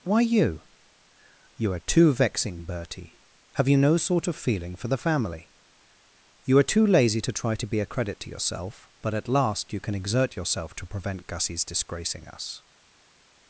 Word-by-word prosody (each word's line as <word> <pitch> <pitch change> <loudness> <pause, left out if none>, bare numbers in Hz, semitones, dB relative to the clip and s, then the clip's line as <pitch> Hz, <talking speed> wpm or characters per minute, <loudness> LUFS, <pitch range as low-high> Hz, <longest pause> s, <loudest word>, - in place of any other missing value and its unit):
'Why 210 +5 +3
you? 225 - +2 0.9
You 110 -4 -1
are 90 - -5
too 165 - +6
vexing, 105 -9 0
Bertie. 85 -1 -11 0.3
Have 135 - +1
you 140 0 +6
no 145 +4 +5
sort 175 +1 +1
of 175 - -1
feeling 95 - -3
for 120 - -8
the 135 +3 0
family? 110 - -2 0.9
You 130 +1 +5
are 140 - +8
too 220 +6 +4
lazy 120 - +5
to 100 - -4
try 115 -2 -1
to - - -5
be 110 +1 -2
a 105 - -2
credit - - -4
to - - -9
yourself, - - -4
but 110 -1 -3
at 110 +3 -4
last 125 -5 0
you 100 - -4
can 105 - -5
exert 105 +7 0
yourself 90 - -2
to - - -9
prevent 95 -1 -8
Gussie's 85 0 -1
disgracing 85 0 -3
us. - - -9
110 Hz, 180 wpm, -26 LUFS, 90-140 Hz, 0.9 s, are